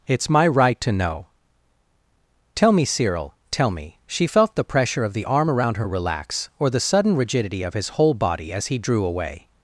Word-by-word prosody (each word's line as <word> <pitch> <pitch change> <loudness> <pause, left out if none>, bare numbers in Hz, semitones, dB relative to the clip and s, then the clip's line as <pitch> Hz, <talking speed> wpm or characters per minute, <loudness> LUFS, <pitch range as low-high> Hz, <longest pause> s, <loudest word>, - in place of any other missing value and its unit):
It's 130 +2 0
my 155 +2 +6
right 130 -6 +4
to 120 - -1
know. 90 -5 -3 1.3
Tell 220 +1 +5
me, 170 -7 +4
Cyril. 85 - -2 0.2
Tell - - +1
me." 80 -2 -12
She 175 - 0
felt 220 +5 +3
the - - 0
pressure 130 -3 0
of 105 -2 -3
the 105 -1 -5
arm 150 +4 +2
around 125 -6 0
her 115 -2 -3
relax 85 -5 -4
or 140 - +2
the 130 0 -1
sudden 200 - +3
rigidity 110 - -2
of 90 - -6
his 105 -3 -4
whole 155 0 +3
body 85 - -3
as 95 - -3
he 135 - -3
drew 110 -3 -1
away. 90 0 -6
115 Hz, 200 wpm, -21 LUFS, 90-145 Hz, 1.3 s, my